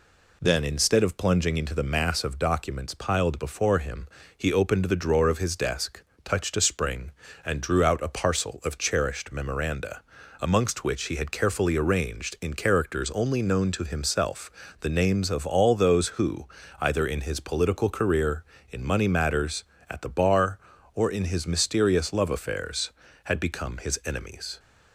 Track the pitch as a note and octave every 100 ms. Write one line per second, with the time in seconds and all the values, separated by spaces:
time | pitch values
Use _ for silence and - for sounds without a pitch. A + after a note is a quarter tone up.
0 | _ _ _ _ F2+ E2 D2 D2 - A2+
1 | G2+ - G2 F2+ E2 D#2+ D2+ D#2 C#2+ D2+
2 | E2 E2 D2 C2+ E2 D#2+ - C2+ C2 -
3 | - F#2+ F2 D2 D2 - G#2+ F#2+ D2 A#1
4 | - - - _ F#2+ E2+ F#2+ G2 F#2 F#2
5 | D#2+ D#2+ D#2+ D#2+ F#2 F2 B1 B1 - -
6 | _ _ - G2 - - - - D2 B1+
7 | C2 - - - - D2 - F2+ E2 E2+
8 | D2+ - F#2 E2+ - - - - - E2+
9 | C#2 C#2 - C#2 C2+ C2+ D#2 D2 - -
10 | _ - - - E2 G2 B2 - C#2+ C2
11 | - D#2+ D2+ - G#2 - F2+ D#2+ D2+ F#2+
12 | C2 A1+ - - E2 D2 A2 F#2 D#2 C2+
13 | C2 G2+ B2 C3 G#2 F#2+ F#2+ F2+ D#2+ D2+
14 | C#2+ - G#1 - - - - - D2+ D#2+
15 | F#2 G2 F#2 D2 D2 F2+ A2+ A2+ F#2 F2
16 | F2 - F2 G1+ - - - - D2 D#2
17 | D#2 D2+ D2 D2+ - D#2 F2 - G#2+ -
18 | G#2+ D#2 D#2 D2+ - - _ B1+ C2+ G2+
19 | G#2 F2 D#2+ D2 D2 - - _ - -
20 | - D2+ F#2+ F#2+ F#2+ G2 - - - -
21 | G#2+ G2+ F2+ F2+ D2+ E2+ - A2 G#2 F2+
22 | D#2+ G#2 F#2 C2+ - G1+ G1+ - - _
23 | - - - D2+ F2 - C2+ A#1+ D2+ -
24 | - C2+ G1+ - - - _ _ _